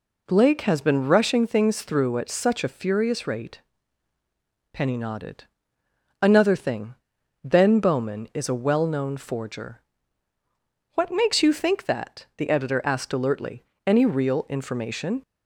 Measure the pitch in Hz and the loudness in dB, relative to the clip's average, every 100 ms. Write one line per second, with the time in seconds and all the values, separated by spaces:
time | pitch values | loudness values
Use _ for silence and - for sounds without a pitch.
0 | _ _ - 185 262 302 - 156 156 139 | _ _ 0 4 4 2 0 0 2 0
1 | 131 185 220 240 226 220 214 208 - 151 | 2 2 2 0 0 2 0 0 -2 0
2 | 127 120 - - 240 240 143 - 185 196 | 0 -2 -6 -2 -2 -2 -6 -4 -2 0
3 | 226 233 - 113 123 - _ _ _ _ | -2 -4 -6 -8 -8 -18 _ _ _ _
4 | _ _ _ _ _ _ _ - 135 120 | _ _ _ _ _ _ _ -4 -4 -2
5 | 113 107 - - _ _ _ _ _ _ | -6 -8 -12 -16 _ _ _ _ _ _
6 | _ _ 196 214 208 175 - 113 107 - | _ _ 6 6 6 2 -2 -6 -10 -18
7 | _ _ _ _ 135 175 196 220 196 143 | _ _ _ _ 2 4 6 4 2 0
8 | 110 104 113 - 135 123 131 151 165 151 | -4 -10 -10 -8 -4 -2 0 0 0 -2
9 | 139 139 - 120 110 - 117 120 _ _ | -6 -8 -8 -8 -8 -12 -14 -16 _ _
10 | _ _ _ _ _ _ _ _ _ - | _ _ _ _ _ _ _ _ _ -4
11 | 349 359 453 - 302 302 330 392 - 123 | -2 0 0 2 2 2 -2 -2 -2 -4
12 | - - - _ 147 151 127 131 - 131 | -6 -16 -20 _ -2 0 0 -2 -2 -4
13 | - 131 127 143 127 - _ _ - 220 | -4 -2 0 -2 -6 -12 _ _ 2 4
14 | 254 135 131 139 - 139 - 123 117 - | 4 2 0 -2 -4 -6 -4 -6 -6 -6
15 | 160 254 _ _ | -6 -6 _ _